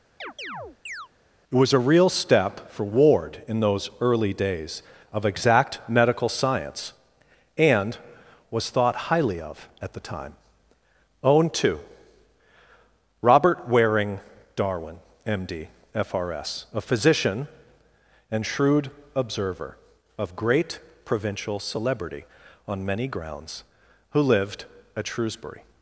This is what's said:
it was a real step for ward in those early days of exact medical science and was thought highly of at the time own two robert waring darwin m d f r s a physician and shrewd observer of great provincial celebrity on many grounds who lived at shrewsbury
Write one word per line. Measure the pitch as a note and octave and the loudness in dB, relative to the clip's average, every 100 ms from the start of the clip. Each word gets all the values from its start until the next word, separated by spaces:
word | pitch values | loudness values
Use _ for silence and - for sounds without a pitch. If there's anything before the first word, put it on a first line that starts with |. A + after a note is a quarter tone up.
| _ _ C6+ - - G5+ A#4+ - - A5+ C6 _ _ _ _ | _ _ -18 -14 -14 -12 -14 -18 -16 -16 -16 _ _ _ _
it | C3 | 2
was | C3 | 4
a | C3+ | 4
real | A#2+ E3 F3+ | 4 6 4
step | - - A#2 F#2+ - - | 2 4 4 4 -6 -16
for | - | -8
ward | G2+ A2+ D3+ G#2 D#2+ - - | -2 4 6 6 0 -14 -6
in | A2+ | 0
those | G#2+ G2+ - - | 2 0 -4 -2
early | B2 A#2 G#2 | 0 2 0
days | F#2+ G2 F2 D#2 - - - _ | 0 -2 -4 -8 -14 -16 -20 _
of | G#2+ | -4
exact | G#2 F#2 B2 A#2 C#3 - - | -2 0 4 4 4 -8 0
medical | A#2 A#2+ A#2+ A#2 | 4 4 2 -4
science | - C3 B2 C#2+ - - _ _ _ _ _ _ - | 0 -2 -2 -6 -10 -14 _ _ _ _ _ _ 2
and | D#3 A2+ G2+ A2+ - - - _ _ | 4 4 0 -8 -18 -20 -20 _ _
was | A2+ - | -6 -2
thought | C3 B2 - | 0 0 -2
highly | - E3+ C3 E2+ | -2 0 0 -4
of | D#2 D2 - _ | -10 -14 -20 _
at | G2 | -12
the | - | -12
time | - E2+ C#2 - _ _ _ _ _ _ _ _ | -12 -12 -12 -16 _ _ _ _ _ _ _ _
own | C3 D3+ E3 | 4 4 2
two | - C3+ D2+ - - _ _ _ _ _ _ _ _ _ _ _ _ | 0 -2 -2 -12 -20 _ _ _ _ _ _ _ _ _ _ _ _
robert | A#2 C#3 C#3 B2+ B2 | 6 6 6 0 0
waring | A#2+ A2+ G#2+ G#2 G2 - - _ - | 2 4 2 -2 -8 -14 -20 _ -4
darwin | G2 F2+ D#2+ E2 _ _ - | -2 -2 -8 -14 _ _ -6
m | F2+ F2+ | -6 -6
d | E2+ D#2 _ _ | -10 -12 _ _
f | A2+ G2+ | -6 -4
r | F#2+ F2 | -4 -4
s | D#2 - - - | -6 -8 -12 -8
a | A2 | -8
physician | - A#2+ D3 D3+ A2+ G#2 D3 - _ _ _ _ _ _ _ | -2 2 2 2 0 -4 -10 -16 _ _ _ _ _ _ _
and | A2 | -6
shrewd | G#2+ - C#3+ D3 C3+ - - | -4 0 2 2 0 -16 -6
observer | C3+ B2 - F#2+ F2 C#2 - _ _ _ - | -4 -4 -4 -6 -6 -12 -14 _ _ _ -8
of | G2 | -8
great | F2+ A2 C#3 E3+ - - _ | -4 0 2 0 -10 -18 _
provincial | - A2+ G#2 G2 - G2+ | -4 -2 -2 -6 -6 -6
celebrity | - A2+ A#2 A#2+ E2 D2 - _ - _ - | -6 -4 -4 -4 -8 -12 -16 _ -20 _ -8
on | G2 | -6
many | G2 G2 C3 | -4 -4 -4
grounds | G2+ D#2+ D2 D#2 - _ _ _ _ _ | -8 -10 -12 -14 -18 _ _ _ _ _
who | D3 | 0
lived | C#3+ G#2+ G2+ - - - _ | 4 2 2 -8 -18 -20 _
at | - G#2 | -10 -8
shrewsbury | - A2+ - - - _ _ | -4 -6 -6 -14 -16 _ _